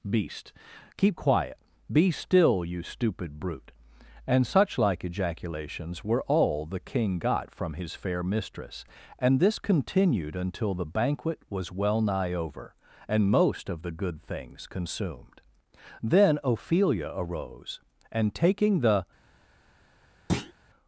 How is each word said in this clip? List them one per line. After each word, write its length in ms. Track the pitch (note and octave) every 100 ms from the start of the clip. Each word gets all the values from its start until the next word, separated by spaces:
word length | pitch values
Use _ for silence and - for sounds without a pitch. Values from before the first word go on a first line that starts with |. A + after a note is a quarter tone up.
| G2+
"Beast, 420 | A2 F#2+ - - - - - -
keep 220 | - G3+
quiet." 420 | F3 C#3+ G#2+ C2 B1+ _ _ -
"Be 200 | A#2+ F#3+
still, 560 | - - F#3 D#3 G2 E2+
you 160 | F2
stupid 580 | - - A2+ - E2 D2
brute," 320 | F2+ D2 - - - - - - -
and 200 | B2+ B2
such 300 | F#3+ G3+ -
like 260 | G#2 F#2
ejaculations 1000 | F2+ F2 F2+ E2 F2 D#2 D2+ - E2 F2
were 180 | G#2 A#2+
all 420 | - D#3 A2+ D2+ E2
the 140 | F#2
king 380 | - B2+ G#2+ F2+
got 320 | A#2+ G#2+ -
from 220 | - F2
his 220 | D#2 E2+
fair 280 | - F#2+ F2+
mistress, 640 | F2+ G#2 - - - - - - - -
and 220 | B2+ C3
this 180 | F#3+ -
continued 760 | - F3 - F#3+ G3 A2 D2+ F2+
until 380 | F#2 - G#2+
the 100 | F2+
banquet 560 | D#2+ G#2+ B2 D3 D#3+ D#3+ _
was 220 | G2 F2+
well 300 | F#2 G2+ A2
nigh 320 | G#2+ F#2+ F#2
over, 420 | F2 D#2+ - A#1 _ _ - -
and 240 | A2 G2+
most 380 | B2 F3 - -
of 140 | E2
the 80 | F2
good 300 | E2 F#2+ D#2+
things 460 | - D#2+ B1 C2 -
consumed. 720 | F#2+ F2 - G2 C2 B1 - _ _ _ _ - -
Then 360 | A2+ F3 G3 D3+
Ophelia 680 | C3+ A2+ - F3 G3 G2+ D2+
arose, 680 | E2+ F2 E2+ C2 A#1+ - - _ _ _
and 240 | A#2 A2 -
taking 460 | E3+ G3+ G#3+ F#3+
the 240 | A#2 G2+ - _ _ _ _ _ _ _ _ _ _ _ _ - - _ _ _